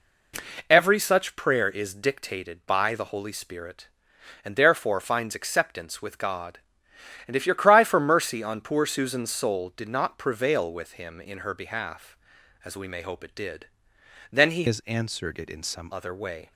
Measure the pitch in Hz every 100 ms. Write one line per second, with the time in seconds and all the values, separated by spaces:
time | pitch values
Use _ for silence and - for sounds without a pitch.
0 | _ _ _ - - - - 165 170 208
1 | - 185 - - 156 127 101 98 101 101
2 | 135 - - 95 90 85 - 95 107 113
3 | 101 104 104 98 - 87 87 - - _
4 | _ _ - - 104 101 151 160 113 95
5 | - 117 113 - - 175 160 - 85 -
6 | 104 - 101 90 87 - _ _ _ -
7 | - - - 131 180 180 202 214 220 180
8 | 143 165 - 113 107 110 - 147 147 -
9 | 131 127 117 - 117 95 90 - 110 131
10 | 160 - 139 110 131 143 85 85 80 -
11 | 85 82 87 95 101 92 92 113 92 -
12 | - _ _ - _ _ - 98 95 87
13 | 87 90 82 - 98 78 - _ _ _
14 | - - - 123 151 165 147 110 - 113
15 | 110 - 85 78 80 78 78 - 85 92
16 | 90 92 98 82 82